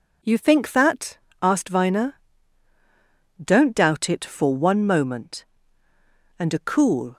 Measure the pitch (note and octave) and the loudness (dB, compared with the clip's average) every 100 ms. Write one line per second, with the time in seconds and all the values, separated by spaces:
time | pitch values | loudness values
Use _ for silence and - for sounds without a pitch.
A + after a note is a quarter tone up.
0 | _ _ - A3+ - D4+ A3 B3+ C#4+ - | _ _ -4 0 2 2 2 2 2 0
1 | - - _ _ F#3 F#3+ - F#3 F#3 G3 | -14 -16 _ _ 0 0 -2 -2 0 -2
2 | B3+ - _ _ _ _ _ _ _ _ | -4 -8 _ _ _ _ _ _ _ _
3 | _ _ _ - D3 G3 D4 - D#3+ D3+ | _ _ _ -20 2 2 4 2 0 0
4 | - E3 - - C#3+ C3+ E3+ G#3 G3+ E3+ | -4 -6 -8 -2 -2 0 0 0 0 0
5 | C3 A#2+ - - _ _ _ _ _ _ | -2 -6 -12 -20 _ _ _ _ _ _
6 | _ _ _ _ E3 D#3 - - C#4 C3+ | _ _ _ _ -4 -4 -4 0 2 0
7 | A#2+ | -4